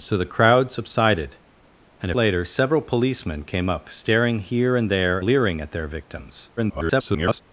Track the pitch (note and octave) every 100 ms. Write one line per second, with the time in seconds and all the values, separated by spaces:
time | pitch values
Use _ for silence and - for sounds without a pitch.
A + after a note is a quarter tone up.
0 | - G2+ F2+ - A2+ B2+ C3 - - -
1 | A2+ F2+ C#2 - _ _ _ _ _ _
2 | F#2 G2+ A2 F2+ E2+ - C3+ D#3 D3+ A#2+
3 | B2+ B2 - D2+ D2 F#2 F2+ D#2+ - -
4 | - A2+ A#2+ A2+ F#2 A#2+ B2 B2 G#2+ F#2+
5 | F2+ F#2 F#2+ C3+ A2 D#2+ D2+ E2+ D#2 D#2
6 | - C#2+ C2+ - - - G#2+ - E2 C3+
7 | - F2 E2+ - _